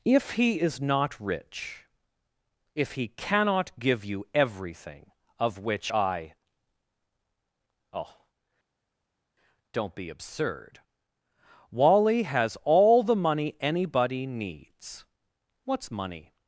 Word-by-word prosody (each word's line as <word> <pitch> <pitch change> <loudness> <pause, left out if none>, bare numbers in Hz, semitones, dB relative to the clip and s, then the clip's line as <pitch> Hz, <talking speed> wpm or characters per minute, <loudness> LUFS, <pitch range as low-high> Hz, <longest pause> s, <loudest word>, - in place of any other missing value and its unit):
"If 265 +5 +4
he 235 -5 +2
is 155 -5 -1
not 140 +1 0
rich, 100 -3 -8 0.9
if 145 -3 -3
he 125 -3 -4
cannot 195 - 0
give 125 -3 +1
you 100 0 -7
everything 95 - -3 0.3
of 115 -4 -2
which 105 +1 -4
I..." 90 -7 -2 1.6
"Oh, - - -11 1.5
don't - - -5
be - - -10
absurd! - - -7 0.9
Wally 210 - +5
has 120 - -1
all 205 +10 +7
the 235 +2 +3
money 150 -5 -1
anybody 135 -5 0
needs. 105 - -11 0.6
What's 265 - -5
money?" 90 -6 -9
135 Hz, 100 wpm, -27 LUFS, -, 1.6 s, all